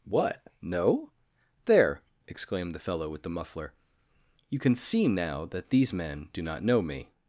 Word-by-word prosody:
'What! - - 0 0.2
No?' 295 +3 +1 0.5
'There,' - - +6 0.3
exclaimed 90 -3 -4
the - - -10
fellow 80 -1 -5
with 75 - -11
the - - -8
muffler. 85 -1 -9 0.7
'You 140 - -3
can 130 -2 +4
see 215 - +4
now 85 -7 -1
that 90 -1 -9
these 130 -1 +4
men 75 -5 -7
do 90 - -7
not 80 -1 -6
know 120 -2 +4
me.' 65 -5 -8
90 Hz, 165 wpm, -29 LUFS, 80-130 Hz, 0.7 s, There